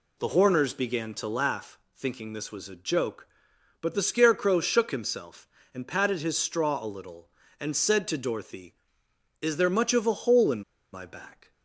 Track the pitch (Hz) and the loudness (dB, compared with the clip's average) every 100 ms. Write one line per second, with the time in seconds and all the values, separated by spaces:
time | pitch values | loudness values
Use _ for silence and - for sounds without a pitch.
0 | _ _ 117 156 196 170 135 - 123 120 | _ _ 0 4 6 4 2 0 -2 -2
1 | 110 107 110 117 139 104 - - _ _ | -4 -6 -4 -2 -2 -2 -10 -20 _ _
2 | 131 - 110 107 - 104 95 87 - 170 | -6 -6 -10 -10 -10 -10 -12 -12 -2 0
3 | 120 - - _ _ _ _ _ 165 202 | -2 -6 -20 _ _ _ _ _ -4 -2
4 | - - 240 220 202 180 - 233 220 127 | -2 6 6 6 2 2 4 0 2 -4
5 | 104 98 87 - _ _ _ 127 123 185 | -4 -8 -12 -20 _ _ _ -14 -4 0
6 | 202 185 160 - - 170 151 139 110 98 | 0 0 -2 -2 -4 -2 -2 -2 -6 -10
7 | 90 85 _ _ _ _ 147 143 - 208 | -12 -16 _ _ _ _ -6 -2 2 2
8 | 180 151 123 110 - 95 87 _ _ _ | 2 -4 -2 -4 -6 -14 -16 _ _ _
9 | _ _ _ _ 156 147 180 196 226 240 | _ _ _ _ -4 0 2 2 2 2
10 | 220 208 - 247 190 110 101 _ _ 95 | 2 0 4 6 6 0 -6 _ _ -16
11 | 90 90 - - _ _ | -14 -16 -18 -20 _ _